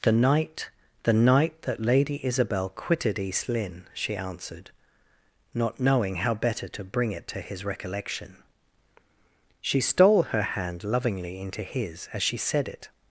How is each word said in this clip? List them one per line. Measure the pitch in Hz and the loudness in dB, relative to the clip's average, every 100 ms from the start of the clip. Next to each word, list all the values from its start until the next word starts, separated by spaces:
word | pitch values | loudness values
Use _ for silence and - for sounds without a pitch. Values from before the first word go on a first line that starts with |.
"The | 120 | 4
night | 113 127 151 156 - - _ _ _ | 4 4 4 0 -8 -14 _ _ _
the | - | 2
night | 110 120 135 160 - | 6 8 6 4 -2
that | - 117 | -6 -2
Lady | 110 131 143 143 | 2 4 2 -2
Isabel | 131 120 113 98 95 | -2 0 0 0 -2
quitted | - - 170 113 98 | -6 -2 0 0 -2
East | 98 - - | -4 -4 -2
Lynne," | 117 98 87 90 | -2 -2 -8 -14
she | - - | -8 -6
answered, | 101 95 90 - 85 92 _ _ _ _ _ _ _ _ | -4 -6 -8 -10 -12 -16 _ _ _ _ _ _ _ _
not | 120 117 - | -2 -2 2
knowing | 131 131 98 | 2 2 2
how | 92 120 | -2 -2
better | 110 120 - 95 | 0 -2 -2 -8
to | - | -10
bring | 92 123 120 | -4 -2 -2
it | 85 - | -4 -8
to | 98 | -10
his | - 92 | -8 -8
recollection | 98 92 92 101 - - 90 92 _ _ _ _ _ _ _ _ _ _ _ _ | -6 -6 -6 -6 -6 -10 -10 -18 _ _ _ _ _ _ _ _ _ _ _ _
she | - 139 | -2 0
stole | - - 190 214 | 0 6 8 6
her | 147 110 | 2 0
hand | 95 - 90 87 | -2 -2 -4 -4
lovingly | 104 123 120 95 87 92 | -2 0 0 -2 -6 -6
into | 95 101 | -8 -6
his, | 95 135 95 82 - | -6 -4 -6 -8 -10
as | 104 | -2
she | - 120 | -2 -2
said | - 147 - | -2 -2 -2
it. | - - _ _ | -8 -18 _ _